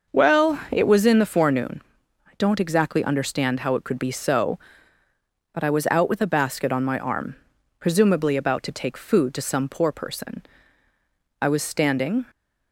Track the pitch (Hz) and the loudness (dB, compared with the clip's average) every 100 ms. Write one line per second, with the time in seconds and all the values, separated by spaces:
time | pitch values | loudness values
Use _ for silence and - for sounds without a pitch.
0 | _ 262 277 302 311 285 - - - 208 | _ 2 4 4 2 -2 -4 -2 4 4
1 | 220 220 214 170 151 131 - - _ _ | 6 4 4 2 2 2 -4 -12 _ _
2 | _ _ _ _ 202 208 165 160 151 160 | _ _ _ _ 0 0 0 0 2 0
3 | - 143 135 - 131 127 135 127 - 127 | 0 -2 -2 -2 -2 -2 -2 -2 -2 -6
4 | 131 - - 127 104 185 - - _ _ | -4 -4 0 0 0 -4 -12 -20 _ _
5 | _ _ _ _ _ 170 151 151 147 165 | _ _ _ _ _ -4 0 0 0 0
6 | 175 220 202 151 135 - 131 131 131 131 | 0 -2 -2 0 -2 -4 -4 -2 -2 -4
7 | 127 104 - - _ _ _ _ 175 170 | -6 -6 -8 -14 _ _ _ _ -2 4
8 | 214 170 151 139 135 131 - - 135 - | 4 4 0 0 0 -2 -6 -6 -8 -8
9 | - 202 131 143 - 139 139 - 160 - | 0 2 2 -2 -4 -4 -4 -2 -2 -2
10 | - - - - _ _ _ _ _ _ | -10 -10 -12 -14 _ _ _ _ _ _
11 | _ _ _ _ 143 147 - - 147 135 | _ _ _ _ -2 -2 -4 -2 0 0
12 | 131 240 247 _ _ _ _ | -2 -2 -6 _ _ _ _